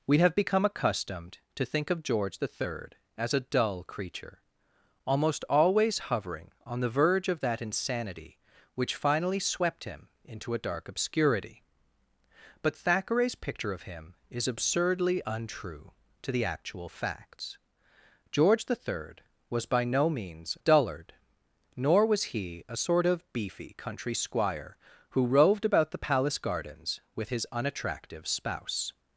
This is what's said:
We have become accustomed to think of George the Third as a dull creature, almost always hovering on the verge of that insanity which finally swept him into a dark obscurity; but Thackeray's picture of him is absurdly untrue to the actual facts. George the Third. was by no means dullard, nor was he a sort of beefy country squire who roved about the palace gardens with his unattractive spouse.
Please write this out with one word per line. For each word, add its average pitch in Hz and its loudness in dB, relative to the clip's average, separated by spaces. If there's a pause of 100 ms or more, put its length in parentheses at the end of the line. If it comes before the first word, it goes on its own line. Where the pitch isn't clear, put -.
We 147 6
have 175 6
become 190 2
accustomed 95 -2 (160)
to 127 -2
think 151 -2
of 170 -2
George 104 0
the 139 -2
Third 87 -8 (220)
as 117 -2
a 135 0
dull 104 2
creature, - -10 (640)
almost 143 0
always 190 4
hovering 90 -4 (140)
on 123 -4
the 123 0
verge 175 2
of 175 -2
that 120 -2
insanity 101 -6 (340)
which - -2
finally 170 0
swept - -2
him - -12 (140)
into 117 -6
a - -4
dark 87 -6
obscurity; 127 0 (1040)
but 156 2
Thackeray's 233 0
picture - -6
of 90 -10
him 82 -12 (160)
is 120 -2
absurdly 180 0
untrue 110 -8 (300)
to - -4
the 123 2
actual 87 -6
facts. - -10 (720)
George 190 4
the 170 -2
Third. 82 -8 (300)
was 117 -2
by 123 2
no 131 2
means 90 -6
dullard, 113 2 (640)
nor 165 4
was 214 0
he 87 -6
a 117 -8
sort 175 2
of 175 2
beefy 101 -6
country - -6
squire 95 -2 (320)
who 127 2
roved 156 6
about 175 4
the - -8
palace 139 2
gardens 76 -6 (160)
with 110 -4
his 117 -2
unattractive 110 -6
spouse. - -4 (240)